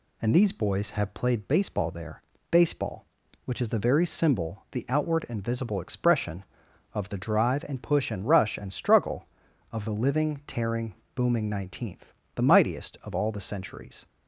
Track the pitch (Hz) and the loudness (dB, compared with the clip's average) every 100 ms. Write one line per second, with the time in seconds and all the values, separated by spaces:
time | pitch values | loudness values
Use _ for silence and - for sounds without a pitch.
0 | _ _ 110 147 208 - 104 98 104 - | _ _ 4 4 4 2 0 0 -2 -2
1 | 104 - 127 117 - - 98 - 82 85 | -4 -2 0 -2 0 0 0 -2 -2 -4
2 | 78 - _ _ _ 170 170 - 95 - | -10 -12 _ _ _ 4 4 2 -4 -4
3 | _ _ _ _ - 123 117 110 120 143 | _ _ _ _ -6 -2 -2 0 2 2
4 | 175 - 160 107 82 101 _ 123 - 135 | 2 2 2 2 -2 -6 _ -8 -2 -2
5 | 170 165 - 113 98 123 117 101 - - | 0 -2 -2 -6 -4 -4 -2 -4 -4 0
6 | 165 165 - 82 - _ _ _ _ 107 | 2 2 0 -8 -12 _ _ _ _ -6
7 | 95 98 110 107 120 139 - 131 - 147 | -4 -6 0 2 2 0 -4 -8 0 0
8 | - 98 110 156 107 - 98 - - 208 | 0 -4 2 4 4 -4 -8 -6 4 4
9 | 78 71 - _ _ _ _ 113 104 107 | 4 -8 -10 _ _ _ _ -6 -4 0
10 | 127 151 156 143 - - 113 117 113 - | 0 2 -2 -4 -6 -4 -2 -2 -4 -10
11 | _ - 123 120 107 101 95 - 117 - | _ -2 0 0 0 -2 -6 -6 -8 -8
12 | - _ _ - 127 185 117 73 - - | -20 _ _ 0 6 6 6 -2 -8 -12
13 | 104 90 107 107 - 98 92 - - - | -6 -2 -2 -4 -6 -6 -8 -14 -16 -18
14 | - _ | -20 _